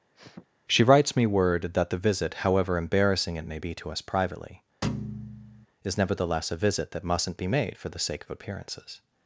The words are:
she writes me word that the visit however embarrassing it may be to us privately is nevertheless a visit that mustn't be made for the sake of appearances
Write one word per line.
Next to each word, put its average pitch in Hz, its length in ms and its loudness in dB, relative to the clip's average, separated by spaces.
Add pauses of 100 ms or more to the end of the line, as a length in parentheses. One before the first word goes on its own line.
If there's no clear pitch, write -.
(680)
she - 160 4
writes 139 320 6
me 120 100 4
word 90 460 2
that 90 180 0
the 92 60 0
visit 92 380 0
however 92 420 2
embarrassing 90 600 2
it 78 100 -8
may 78 120 -8
be 82 200 -6
to - 140 -10
us 80 120 -8
privately 90 640 -4 (1200)
is 95 120 -4
nevertheless 90 540 0
a 87 60 -4
visit 95 360 0
that 82 120 -8
mustn't 87 340 -2
be 92 80 -4
made 110 320 -2
for - 140 -10
the - 100 -12
sake - 240 -6
of - 60 -20
appearances - 720 -12 (240)